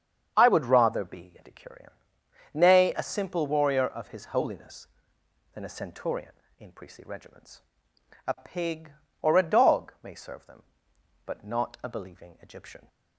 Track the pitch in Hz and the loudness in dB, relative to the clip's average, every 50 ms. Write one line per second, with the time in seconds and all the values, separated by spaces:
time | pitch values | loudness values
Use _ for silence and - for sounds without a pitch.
0 | _ _ _ _ _ _ _ 208 233 247 208 160 135 117 127 123 117 113 110 110 | _ _ _ _ _ _ _ 4 6 6 6 2 4 4 6 6 6 4 2 -2
1 | 95 87 - 92 90 90 87 - _ - _ - - - - - - - _ _ | -6 -6 -10 -14 -16 -18 -20 -20 _ -20 _ -20 -20 -20 -18 -18 -20 -20 _ _
2 | _ _ _ _ _ _ _ _ - - - 147 170 180 185 185 185 185 - - | _ _ _ _ _ _ _ _ -20 -12 0 4 6 8 8 6 6 4 0 -6
3 | - - - 208 196 190 - 175 151 139 151 147 147 143 139 131 131 - - 117 | -8 -6 -6 -6 -6 -4 -2 -2 -2 0 0 0 0 2 2 0 0 -2 -4 -10
4 | 110 - - 107 - - - 127 143 123 101 87 - - - - - _ _ _ | -12 -12 -14 -16 -14 -4 -4 -2 -2 -2 -8 -10 -14 -20 -20 -20 -20 _ _ _
5 | _ _ _ _ _ _ _ _ _ _ _ 107 98 95 - - 107 90 87 - | _ _ _ _ _ _ _ _ _ _ _ -12 -12 -12 -10 -10 -10 -10 -10 -8
6 | - 170 139 95 73 - _ _ _ _ _ _ 113 92 87 - - - - - | -6 -4 -4 -4 -8 -12 _ _ _ _ _ _ -20 -20 _ -20 -20 -20 -20 -20
7 | - 92 101 101 - - _ - _ - - - _ _ _ _ _ _ _ _ | -14 -12 -12 -14 -14 -20 _ -20 _ -20 -20 -20 _ _ _ _ _ _ _ _
8 | _ _ - - _ - - - _ - - 180 170 170 165 160 160 151 - _ | _ _ -20 -12 _ -8 -8 -8 _ -10 -6 -4 -4 -4 -6 -8 -12 -20 -20 _
9 | _ _ _ _ - 156 160 185 180 160 214 226 262 196 113 90 82 - _ _ | _ _ _ _ 0 4 4 4 4 4 4 4 6 6 4 2 -2 -10 _ _
10 | - 104 87 - - - 67 69 _ - 60 55 _ _ _ _ _ _ _ _ | -18 -16 -16 -14 -14 -14 -14 -16 _ -20 -20 -20 _ _ _ _ _ _ _ _
11 | _ _ _ _ _ - - - 95 104 117 120 120 - - _ - 123 - 110 | _ _ _ _ _ -12 -12 -10 -8 -6 -4 -4 -4 -4 -6 _ -12 -8 -8 -8
12 | 92 92 87 _ 87 87 80 _ - - - 98 - - - - - _ _ _ | -10 -10 -16 _ -20 -20 -20 _ -20 -18 -18 -18 -16 -16 -20 -20 -20 _ _ _
13 | _ _ _ | _ _ _